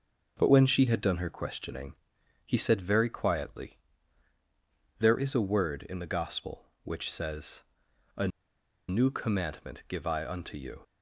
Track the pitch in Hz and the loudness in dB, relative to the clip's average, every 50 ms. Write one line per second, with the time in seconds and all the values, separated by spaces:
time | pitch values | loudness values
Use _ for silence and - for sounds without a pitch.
0 | _ _ _ _ _ _ _ - - - 139 135 135 131 - - 135 117 117 104 | _ _ _ _ _ _ _ 2 6 8 8 8 8 6 6 4 4 4 2 2
1 | - 101 90 85 90 82 - - - - - - - - 65 65 69 69 - _ | 2 0 0 0 -4 -6 -6 -6 -8 -8 -6 -8 -10 -10 -10 -10 -10 -12 -14 _
2 | _ _ _ _ _ _ _ _ _ - - 110 - - 113 95 90 90 104 107 | _ _ _ _ _ _ _ _ _ -2 0 0 4 2 2 2 2 2 2 2
3 | 113 117 - - - 101 87 78 69 - - - 67 - - _ _ _ _ _ | 2 0 -2 0 0 0 2 0 -2 -8 -8 -10 -12 -12 -12 _ _ _ _ _
4 | _ _ _ _ _ _ _ _ _ _ _ _ _ _ _ _ _ _ _ _ | _ _ _ _ _ _ _ _ _ _ _ _ _ _ _ _ _ _ _ _
5 | 110 110 117 - 139 135 - 127 104 95 104 104 90 78 73 73 - - 92 90 | 4 4 4 4 0 0 0 0 0 2 2 0 0 0 -4 -8 -8 -8 -8 -8
6 | 90 82 - 87 82 - - - - - - - _ _ _ _ _ - 82 80 | -6 -4 -4 -4 -4 -4 -6 -8 -8 -8 -12 -12 _ _ _ _ _ -8 -6 -4
7 | - - - - - 78 76 78 82 - - - _ _ _ _ _ _ _ _ | -4 -6 -4 -4 -4 -4 -6 -6 -8 -10 -12 -12 _ _ _ _ _ _ _ _
8 | _ _ _ - 101 92 - _ _ _ _ _ _ _ _ _ _ - 92 110 | _ _ _ -2 -2 -2 -2 _ _ _ _ _ _ _ _ _ _ -2 0 2
9 | 127 135 135 - - 117 104 95 87 78 - - _ 67 - - - _ 92 85 | 2 2 0 -2 -2 0 0 0 0 -2 -6 -8 _ -12 -12 -12 -10 _ -8 -4
10 | 78 87 80 78 78 64 87 90 82 - - 73 65 62 57 - - _ _ _ | -2 -2 -2 -2 -2 -4 -6 -6 -6 -8 -10 -8 -8 -10 -10 -12 -16 _ _ _